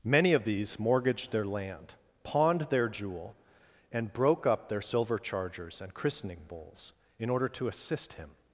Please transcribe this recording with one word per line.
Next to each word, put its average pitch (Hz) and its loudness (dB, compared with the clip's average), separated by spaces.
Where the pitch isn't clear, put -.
Many 156 6
of 120 4
these 104 -2
mortgaged 123 2
their 107 0
land, 98 -6
pawned 160 2
their 127 2
jewel, 98 -8
and 113 -4
broke 147 4
up 113 2
their 104 -2
silver 117 0
chargers 90 -6
and 95 -12
christening 92 -4
bowls, 82 -16
in 113 -4
order 127 0
to 127 -4
assist - -8
him. 73 -14